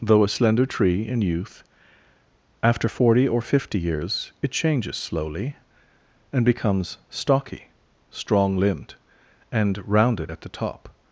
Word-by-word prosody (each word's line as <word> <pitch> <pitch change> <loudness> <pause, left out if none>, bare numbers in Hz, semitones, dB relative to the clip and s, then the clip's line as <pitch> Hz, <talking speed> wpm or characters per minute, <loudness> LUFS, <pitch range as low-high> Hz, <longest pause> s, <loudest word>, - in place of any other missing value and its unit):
Though 110 -2 +6
a 100 - +2
slender 115 +3 +3
tree 100 -4 +1
in 120 0 -1
youth, 90 -2 -3 1.0
after 115 0 +3
forty 125 +1 +4
or 120 -2 +1
fifty 125 -3 0
years 85 -3 -3
it - - -2
changes 150 -10 0
slowly 80 - -5 0.8
and 130 -3 +2
becomes 105 -7 +1
stocky, 135 -1 -1 0.4
strong 100 -2 +1
limbed, 100 0 -1 0.6
and 105 -2 +1
rounded 105 -3 +2
at - - -11
the - - -12
top. - - -8
110 Hz, 130 wpm, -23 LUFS, 95-120 Hz, 1.0 s, Though